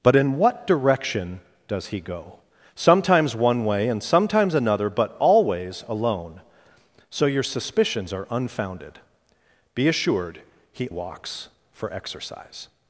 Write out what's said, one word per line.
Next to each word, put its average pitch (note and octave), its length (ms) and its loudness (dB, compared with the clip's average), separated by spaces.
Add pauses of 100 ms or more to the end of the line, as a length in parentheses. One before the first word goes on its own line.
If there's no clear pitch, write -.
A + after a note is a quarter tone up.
"But B2+ 120 6
in C#3 220 4
what A3+ 300 2
direction B2+ 720 0 (260)
does F#2+ 200 -4
he G#2 120 -6
go?" F2 400 -12 (360)
"Sometimes E3 600 4
one A#2+ 300 2
way, G#2 220 0
and A2 140 -2
sometimes G3+ 540 2
another, G#2 340 2
but G#2 300 -2
always G#2+ 680 2
alone; G2 540 -4 (680)
so - 160 0
your C#3 180 0
suspicions A#2 720 -2
are F#2+ 180 -8
unfounded. F#2+ 680 -6 (760)
Be B2+ 120 0
assured, G2 540 -2 (300)
he - 180 -8
walks - 600 -12 (240)
for - 200 -8
exercise." - 760 -14 (220)